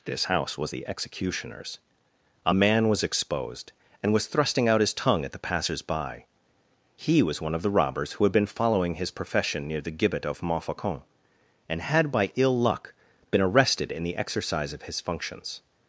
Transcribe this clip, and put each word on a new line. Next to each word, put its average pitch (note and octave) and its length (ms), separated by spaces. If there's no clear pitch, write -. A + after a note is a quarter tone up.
This C2+ 200
house E2 340
was C#2+ 140
the - 180
executioner's. - 920
A F2 80
man G#2+ 380
was G#2 140
exposed, C2 680
and G#2 100
was G#2+ 140
thrusting C#3 400
out A2 140
his G#2 120
tongue F#2+ 300
at C2+ 100
the - 140
passers E2 340
by; C#2 440
he D#3 280
was D2+ 180
one D#2 140
of E2 80
the G#2 80
robbers D2 420
who G#2 120
had G2 80
been G#2 120
following G2 500
his E2+ 200
profession F2 540
near D#2 120
the D#2+ 140
gibbet F2 300
of D2 180
Montfaucon, E2 600
and E2 120
had D3+ 300
by G#2+ 240
ill B2+ 240
luck A#2 340
been G2 100
arrested G2 520
in E2 100
the F2 140
exercise D#2+ 560
of C#2+ 100
his - 160
functions. - 600